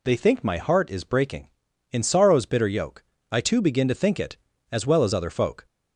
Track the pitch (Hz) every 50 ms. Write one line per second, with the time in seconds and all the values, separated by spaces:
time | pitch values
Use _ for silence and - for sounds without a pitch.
0 | _ - - - - 202 262 - - 107 87 82 - - 165 190 175 - 98 92
1 | - _ - 131 139 139 - 76 69 _ _ _ _ _ _ _ _ _ - 120
2 | 110 - - 175 202 202 170 135 101 _ 135 120 113 101 98 104 82 71 _ -
3 | _ _ _ _ _ _ 110 120 - - 220 247 202 160 120 131 131 131 123 -
4 | - 202 208 - 82 - - _ _ _ _ _ _ _ - 113 110 131 160 165
5 | 123 98 107 95 85 82 - - 110 80 - - _ _ _ _ _ _ _